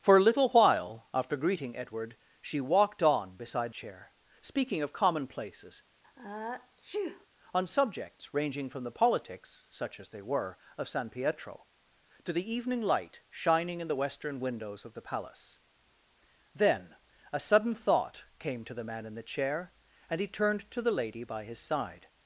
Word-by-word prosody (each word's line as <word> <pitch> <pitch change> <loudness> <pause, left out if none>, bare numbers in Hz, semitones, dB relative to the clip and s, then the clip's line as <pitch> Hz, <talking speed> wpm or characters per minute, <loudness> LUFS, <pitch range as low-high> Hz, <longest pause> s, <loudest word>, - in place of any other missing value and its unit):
For 195 -1 +10
a 190 - +8
little 240 +5 +6
while, 165 - +6
after 130 +3 0
greeting 145 -5 -1
Edward, 115 -2 -7 0.2
she 150 - -2
walked 195 +8 +4
on 100 -12 +4
beside 120 +2 -2
chair, - - -10 0.3
speaking 265 - +1
of 145 0 -3
commonplaces, 155 -9 -1 1.7
on 185 0 +2
subjects 255 +2 +1
ranging 145 -2 -1
from 130 0 -8
the 120 - -6
politics 235 +1 0
(such - - -6
as - - -8
they - - -12
were) - - -3 0.2
of - - -3
San - - 0
Pietro - - -4 0.6
to 175 - -2
the 185 +7 -2
evening 245 0 -2
light 205 - 0
shining 170 +1 +2
in 165 - -6
the - - 0
western 140 +1 -1
windows 110 -5 -5
of - - -14
the - - -12
palace. - - -5 0.9
Then - - +2 0.4
a - - -1
sudden 215 +2 +6
thought 220 0 +1
came 125 -7 -5
to 125 - -9
the 120 -1 -7
man 115 0 -8
in 110 - -11
the 115 - -9
chair 145 +9 -2 0.4
and 165 +2 -1
he 200 - -1
turned 210 0 0
to 240 - -3
the 235 -1 +3
lady 115 +1 -3
by 110 -2 -8
his 115 0 -3
side. - - +1
150 Hz, 160 wpm, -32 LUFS, -, 1.7 s, For